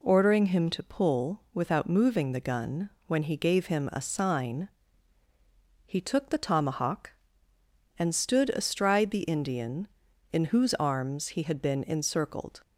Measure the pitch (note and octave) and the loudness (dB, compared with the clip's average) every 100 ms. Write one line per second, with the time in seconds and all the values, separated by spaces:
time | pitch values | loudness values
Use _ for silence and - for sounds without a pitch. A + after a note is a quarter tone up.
0 | G#3+ F#3+ G3+ G#3+ G3+ F3+ E3 - - - | 6 6 6 4 4 2 0 -2 -10 0
1 | F3+ B2+ C3 G#3 _ F3 E3+ D#3 - F3+ | 2 2 -2 -6 _ -6 0 0 2 4
2 | B3 A3 C3+ B2+ C3 A#2+ A#2 C#3+ G3+ _ | 4 2 -2 -2 -2 -4 -4 -6 -8 _
3 | _ D#3+ D3+ D3+ E3 F#3 F3 D#3 C#3 - | _ -2 -2 0 2 2 0 -2 -2 -6
4 | - - F#3+ D3+ B2 B2+ F#3+ _ _ _ | -6 -2 0 0 -2 -6 -8 _ _ _
5 | _ _ _ _ _ _ _ _ _ F#3 | _ _ _ _ _ _ _ _ _ -6
6 | - C#4 C#4 D4+ - D#3+ C#3 - B2+ F#3 | 0 -2 0 -4 0 2 0 -2 -4 -4
7 | - _ _ _ _ _ _ _ _ - | -12 _ _ _ _ _ _ _ _ -2
8 | E3+ E3 - B3+ C#4 - - - G3 G3+ | -2 0 0 2 2 0 -4 0 2 2
9 | G#3+ G#3 - D#3 C#3+ B2 A#2 C#3+ G#3 _ | 2 -2 -2 -2 -2 -4 -6 -8 -10 _
10 | _ _ _ E3 D#3+ A#3 B3+ - D3 C3+ | _ _ _ -2 2 2 2 0 0 0
11 | C3 C#3+ - - D#3 D3 C#3+ C3+ - D#3+ | -4 -6 -6 -6 -4 -2 0 -2 -2 -4
12 | D3 E3 D3+ - - - _ | -2 -2 -4 -6 -10 -16 _